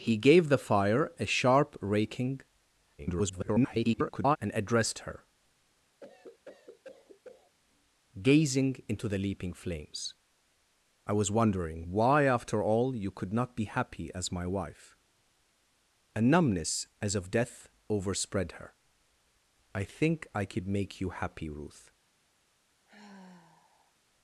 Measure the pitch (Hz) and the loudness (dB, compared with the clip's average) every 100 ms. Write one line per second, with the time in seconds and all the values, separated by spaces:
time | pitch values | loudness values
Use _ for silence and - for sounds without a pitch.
0 | 117 110 123 170 156 135 - 104 101 117 | 0 4 8 8 6 0 4 4 4 2
1 | 165 - 110 - 127 131 147 - 101 104 | 0 -4 -2 2 6 4 4 -4 0 0
2 | 107 - 127 135 - _ _ _ _ - | 0 -2 -4 -4 -12 _ _ _ _ -10
3 | 76 85 98 92 - 107 131 113 117 113 | -4 -2 -2 -4 0 2 2 2 0 0
4 | 147 - 139 151 104 113 104 117 110 - | -2 0 0 0 -2 -4 2 2 2 -4
5 | - - _ _ _ _ _ _ _ _ | -12 -14 _ _ _ _ _ _ _ _
6 | - - - - - - - - 135 - | -20 -20 -20 -20 -20 -20 -20 -20 -20 -20
7 | _ - - - _ _ _ _ _ _ | _ -20 -20 -20 _ _ _ _ _ _
8 | _ 101 101 147 156 131 135 127 - 104 | _ -2 4 6 4 2 0 -2 -6 -4
9 | 110 98 98 98 90 - - 82 73 - | -2 -2 -2 -4 -8 -8 -8 -8 -8 -12
10 | - - _ _ _ _ _ _ _ _ | -12 -14 _ _ _ _ _ _ _ _
11 | - 104 101 107 113 92 82 82 82 98 | -4 -2 0 2 2 0 -6 -8 -4 0
12 | 120 147 139 123 - 110 95 110 131 123 | 4 4 4 0 -2 -2 0 0 0 -2
13 | 95 - 95 110 123 - 104 135 120 - | -6 -6 -4 -4 -4 -4 -4 -4 -6 -8
14 | 82 90 - 90 87 95 82 - - _ | -10 -8 -6 -4 -4 -4 -6 -12 -20 _
15 | _ _ _ _ _ _ _ _ _ _ | _ _ _ _ _ _ _ _ _ _
16 | _ 107 117 170 151 92 80 - - _ | _ 0 4 6 4 2 -2 -6 -8 _
17 | 107 98 92 113 123 - - _ _ 107 | -2 -2 0 -2 -2 -6 -20 _ _ -2
18 | 95 90 - 101 85 - - _ _ _ | -2 -4 -2 -4 -4 -8 -20 _ _ _
19 | _ _ _ _ _ _ _ - 98 - | _ _ _ _ _ _ _ -6 -6 0
20 | 156 160 - 107 101 - 95 101 95 - | 0 0 -4 -6 -4 -4 -4 -4 -4 -6
21 | 92 - 87 - 80 76 73 - - _ | -6 -4 -8 -8 -10 -10 -14 -18 -20 _
22 | _ _ _ _ _ _ _ _ _ 208 | _ _ _ _ _ _ _ _ _ -20
23 | 208 196 185 180 165 165 _ _ _ _ | -20 -20 -20 -20 -20 _ _ _ _ _
24 | _ _ | _ _